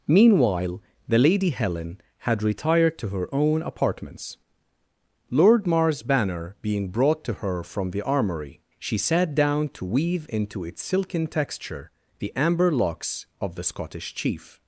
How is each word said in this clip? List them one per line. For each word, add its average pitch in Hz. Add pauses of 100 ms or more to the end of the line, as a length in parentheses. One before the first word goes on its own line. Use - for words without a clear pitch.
Meanwhile 120 (260)
the 113
Lady 180
Helen 90 (200)
had 113
retired 160
to 101
her 92
own 151
apartments. - (920)
Lord 185
Mar's 165
banner 98
being 104
brought 135
to 110
her 90
from 92
the 98
armory, 90 (180)
she -
sat 165
down 147
to -
weave 156
into 104
its -
silken 185
texture - (280)
the 101
amber 170
locks 98 (140)
of 92
the 87
Scottish -
chief. - (100)